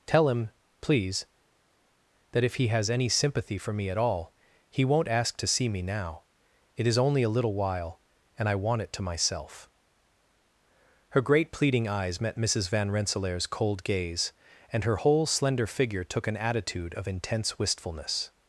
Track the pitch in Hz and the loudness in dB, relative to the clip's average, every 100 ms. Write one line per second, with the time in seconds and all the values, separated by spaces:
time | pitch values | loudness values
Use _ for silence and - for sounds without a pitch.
0 | - 160 151 120 110 _ _ _ - 143 | 4 4 6 2 -2 _ _ _ 2 2
1 | 92 95 - _ _ _ _ _ _ _ | 2 -4 -8 _ _ _ _ _ _ _
2 | _ _ _ 120 120 - 120 113 104 120 | _ _ _ 0 0 2 2 2 2 0
3 | 123 - 147 117 - 101 - 104 98 95 | 2 2 0 -2 -4 -6 -4 -2 -2 0
4 | 120 90 82 _ _ _ _ - 131 151 | 0 0 -6 _ _ _ _ 0 2 2
5 | 165 117 117 - 95 - 123 98 90 104 | 2 0 0 -2 -2 0 0 -2 -2 -4
6 | 87 78 _ _ _ _ _ - 117 113 | -6 -10 _ _ _ _ _ 0 2 4
7 | 135 143 113 110 117 101 98 90 82 - | 4 4 2 2 0 0 -2 -2 -6 -12
8 | _ _ _ - 107 101 101 117 95 - | _ _ _ -4 0 0 0 -2 -2 -6
9 | 92 85 - 87 76 - - _ _ _ | -6 -2 -2 -4 -10 -18 -20 _ _ _
10 | _ _ _ _ _ _ _ _ _ _ | _ _ _ _ _ _ _ _ _ _
11 | _ 139 120 147 160 - 143 127 110 101 | _ 0 4 4 2 0 2 2 2 0
12 | 92 92 113 117 110 117 95 110 101 104 | -2 -2 -4 0 0 0 0 0 0 0
13 | 101 104 95 90 - - 107 101 - 95 | 0 -2 -2 -2 -4 -2 -2 -2 -2 -2
14 | 87 87 - _ - - - 117 101 104 | -2 -4 -6 _ -20 -20 -4 -2 0 2
15 | 147 151 156 - 139 127 110 - 127 95 | 4 4 2 0 0 0 -2 0 -2 -2
16 | 87 - 110 107 113 117 101 90 85 107 | -4 -4 -4 -2 -2 -2 -4 -6 -6 -6
17 | 98 92 - 113 110 - 101 - 92 80 | -6 -6 -4 -2 -2 -2 -2 -2 -6 -8
18 | - - - _ | -6 -6 -6 _